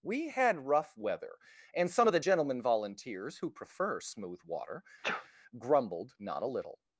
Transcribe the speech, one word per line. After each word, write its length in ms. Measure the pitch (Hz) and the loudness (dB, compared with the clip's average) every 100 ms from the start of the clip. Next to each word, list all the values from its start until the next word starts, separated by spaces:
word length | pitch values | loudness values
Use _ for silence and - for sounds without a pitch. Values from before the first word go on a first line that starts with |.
We 260 | 170 254 320 | -4 -4 -2
had 300 | 254 254 170 | 2 4 2
rough 320 | 135 147 156 - | 2 2 2 -4
weather, 400 | 104 85 - - _ - - | -2 -2 -6 -16 _ -20 -8
and 160 | 165 175 | -2 0
some 200 | - | 4
of 80 | 233 | 4
the 80 | 170 | 4
gentlemen 420 | 175 180 143 127 | 4 2 2 0
volunteers, 800 | 120 110 104 101 131 95 117 - | 2 2 0 -8 -10 -8 -8 -8
who 120 | 160 | -10
prefer 500 | - 101 - 196 98 | -8 -16 -4 -4 -2
smooth 420 | - - 92 87 | -8 -10 -10 -12
water, 400 | 85 82 - 170 _ - - - - _ _ 123 | -8 -8 -6 -12 _ -8 -6 -6 -10 _ _ -12
grumbled 580 | 117 143 113 85 117 _ | 2 2 4 -8 -10 _
not 240 | 101 71 | -8 -4
a 40 | 117 | -4
little. 340 | 117 87 - _ | -4 -6 -16 _